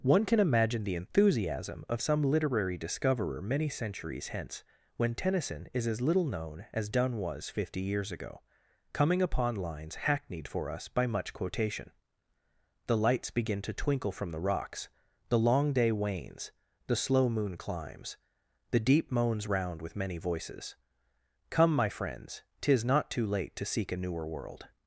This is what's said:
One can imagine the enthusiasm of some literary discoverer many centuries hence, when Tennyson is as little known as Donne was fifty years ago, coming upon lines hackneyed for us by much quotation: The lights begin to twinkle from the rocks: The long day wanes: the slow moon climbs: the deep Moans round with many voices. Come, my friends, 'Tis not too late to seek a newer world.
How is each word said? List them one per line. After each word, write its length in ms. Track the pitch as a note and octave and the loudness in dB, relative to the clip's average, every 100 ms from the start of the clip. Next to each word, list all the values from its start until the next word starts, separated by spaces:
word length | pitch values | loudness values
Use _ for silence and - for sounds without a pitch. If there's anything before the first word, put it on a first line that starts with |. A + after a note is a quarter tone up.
One 240 | C3 F3 | 6 4
can 140 | A3 A3 | 6 4
imagine 440 | F#3 A#2 A2+ A#2+ | 6 4 4 2
the 120 | G2+ | -2
enthusiasm 880 | F2 F#2 - G#3 C3 F2 C#2 - - - | -2 2 6 6 4 0 -2 -4 -8 -4
of 140 | A#2 | -2
some 220 | - D3+ | 0 2
literary 520 | C#3+ D#3 D3+ A#2+ F#2+ | 4 2 2 2 0
discoverer 640 | F2+ E2 - C3+ B2+ E2+ C2 | -2 -4 0 0 2 0 -2
many 300 | F#2+ C#3+ D#3 | -2 -2 -2
centuries 600 | - A2 - D#2+ C2+ - | -4 -6 -6 -6 -6 -6
hence, 340 | G2+ D#2 - _ _ _ - | -6 -6 -12 _ _ _ -2
when 160 | A#2 | -2
Tennyson 540 | A#2 F#3 F#3+ - D2 - | 0 0 0 -2 -8 -4
is 100 | B2+ | -2
as 160 | A#2 A2 | -2 0
little 220 | B2+ F#3 | 2 2
known 420 | D#3+ F2+ E2 D2+ G#2 | 2 -2 -6 -10 -6
as 160 | - G#2+ | -6 -2
Donne 300 | B2 B2+ A#2 | 0 0 0
was 320 | F2+ D2 - | -4 -4 -6
fifty 320 | - F#2+ F#2 | -4 -4 -4
years 320 | F#2+ G2+ G2 | -2 -2 -2
ago, 280 | F2+ - - _ _ _ _ _ | -8 -10 -12 _ _ _ _ _
coming 280 | - D3 F3+ | 0 2 2
upon 360 | F#3 - A#2+ A2 | 2 2 2 0
lines 400 | F2 D2+ D#2 - | -4 -6 -10 -6
hackneyed 500 | D#3 C#3+ _ E2 D2 | -2 -2 _ -10 -6
for 240 | F2+ D2 | -4 -4
us 160 | D#2 - | -6 -4
by 180 | - | -2
much 280 | B2 G#2 - | 0 -2 -4
quotation: 580 | - F#2 - A2 - - _ _ _ _ _ _ _ _ _ - | -6 -4 -2 -2 -4 -12 _ _ _ _ _ _ _ _ _ 0
The 100 | A2+ | 2
lights 320 | G#2+ B2+ - | 4 2 0
begin 320 | - A2 G2+ | -2 0 -2
to 100 | G2 | -4
twinkle 400 | - - C#3 G#2+ | -2 0 0 -2
from 180 | - F2+ | -4 -6
the 80 | D#2+ | -2
rocks: 480 | F#2+ F#2 - - - _ _ _ _ | 0 0 -4 -12 -14 _ _ _ _
The 80 | A#2 | 4
long 340 | A#2 C3 D3 | 6 4 4
day 180 | C3 A#2 | 4 4
wanes: 600 | G#2+ G#2 F#2 A1 G1+ - _ _ _ - | 2 0 -2 -8 -12 -14 _ _ _ -2
the 80 | |
slow 340 | A#2+ - C3 C3 | -2 2 4 4
moon 280 | A2+ G2+ F2+ | 2 -2 -4
climbs: 600 | - F2 D#2 - - - _ _ _ _ _ | -4 -6 -6 -10 -14 -16 _ _ _ _ _
the 80 | A#2+ | 0
deep 320 | A2+ D3+ - | 4 4 4
Moans 380 | B2 A#2+ G#2+ G2+ | 0 2 0 0
round 340 | G2 F2+ E2 | 0 0 -4
with 140 | E2 G2+ | -6 -4
many 220 | F#2+ E2+ | -4 -2
voices. 580 | F2 D#2+ - - - - _ _ _ _ _ _ _ | -2 -2 -4 -10 -14 -16 _ _ _ _ _ _ _
Come, 240 | - E3 | 4 4
my 160 | D3 G#2+ | 6 2
friends, 540 | - F2+ A#1 - - _ _ | 0 -6 -6 -12 -16 _ _
'Tis 220 | - C3 | 2 4
not 260 | A#2+ C#3+ - | 4 2 2
too 160 | - G#2+ | -2 0
late 300 | G2 E2 - | 0 -2 -6
to 100 | G2+ | -4
seek 260 | - G2 | -2 -2
a 60 | F2+ | -2
newer 300 | F#2 E2+ D#2+ | -2 -2 -4
world. 400 | D#2 A1+ - - _ | -6 -8 -12 -18 _